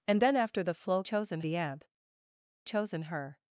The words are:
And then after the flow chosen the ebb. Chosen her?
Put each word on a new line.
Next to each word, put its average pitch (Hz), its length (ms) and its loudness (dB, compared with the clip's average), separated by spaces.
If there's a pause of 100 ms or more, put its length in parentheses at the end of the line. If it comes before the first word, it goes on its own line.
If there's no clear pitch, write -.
And 208 140 4
then 269 140 6
after 226 280 0
the 170 100 0
flow 185 300 0
chosen 202 400 -2
the 160 140 -2
ebb. 165 300 -4 (760)
Chosen 208 400 -2
her? 147 360 -6 (180)